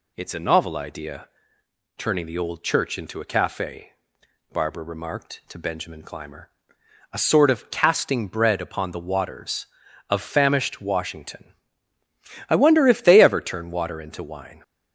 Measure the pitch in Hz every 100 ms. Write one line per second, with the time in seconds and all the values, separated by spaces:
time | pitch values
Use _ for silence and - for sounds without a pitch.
0 | _ - 92 87 92 180 92 78 73 80
1 | 78 71 - _ _ _ _ _ _ -
2 | 117 113 82 85 85 85 - 135 - -
3 | 80 82 78 113 87 - 82 65 - _
4 | _ _ _ _ _ 87 78 82 80 80
5 | 82 113 _ - _ 87 82 80 85 80
6 | 78 80 73 73 87 _ _ _ _ _
7 | _ - - 156 143 120 - - 160 160
8 | - 127 101 113 113 101 - - 92 87
9 | 87 95 92 - - - - _ _ -
10 | _ 95 - 147 139 139 - - 98 95
11 | 90 78 71 - - _ _ _ _ _
12 | _ _ - - - 165 294 320 269 -
13 | - 196 156 92 - 87 85 87 82 80
14 | 78 85 76 76 65 71 _ _ _